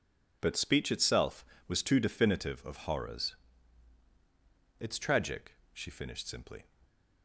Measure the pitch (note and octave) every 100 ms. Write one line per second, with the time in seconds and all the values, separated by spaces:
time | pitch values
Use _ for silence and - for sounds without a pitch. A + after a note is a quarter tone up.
0 | _ _ _ _ F2 - - C#3+ D3 A2+
1 | - A2+ C#2 - - - - F2+ - C3
2 | G#2+ - A2 F2+ D2+ C2+ - C#2+ - C#2+
3 | A1+ A#1 - - - _ _ - - -
4 | _ _ _ _ _ _ _ _ A2 -
5 | - C3+ F2 C2 - _ _ - - -
6 | C2 A#1 - B1 - A1 - _ _ _
7 | _ _